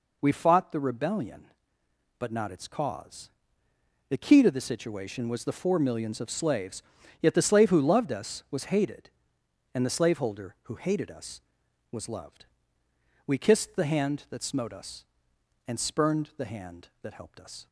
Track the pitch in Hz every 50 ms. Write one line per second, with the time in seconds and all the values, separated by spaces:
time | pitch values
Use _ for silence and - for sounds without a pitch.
0 | _ _ _ _ - 143 135 - - 170 170 185 185 _ - 151 139 131 120 117
1 | 139 165 214 202 123 90 69 - - _ _ _ _ _ _ _ _ _ _ _
2 | _ _ _ _ 123 117 113 117 107 98 92 87 - - - - 147 131 90 -
3 | - - - - - _ _ _ _ _ _ _ _ _ _ _ _ _ _ _
4 | _ _ 135 - - - 294 285 254 190 131 131 - - 123 107 - 117 104 98
5 | 98 95 - - 120 117 120 117 - 147 - - - 180 185 165 143 131 117 113
6 | 113 110 110 - 123 - - - 170 156 135 107 92 95 - - _ _ _ _
7 | - - - _ - 160 - 175 156 - 214 208 220 - 185 160 135 147 180 240
8 | 240 151 120 95 - - - - _ _ - 135 - - 185 208 196 - - -
9 | _ - _ _ _ _ _ _ _ _ _ _ _ _ _ 127 127 123 - -
10 | 170 170 170 - 143 113 101 101 98 92 _ _ _ - 113 - - 180 202 180
11 | 117 - 82 82 - - - - _ _ _ _ _ _ _ _ _ _ - 113
12 | - - 113 95 73 73 _ _ - _ _ _ _ _ _ _ _ _ _ _
13 | _ _ _ _ _ - 139 127 - - 220 - - - - - 165 139 160 151
14 | 139 139 147 143 - _ - 120 - - - 131 120 107 101 92 - - - -
15 | _ _ _ _ _ _ _ _ _ _ _ _ _ - 117 113 - - - 160
16 | 151 156 156 156 151 - _ - 131 98 113 104 92 90 85 85 - _ _ _
17 | - 107 - - 87 - _ - 90 - - - - _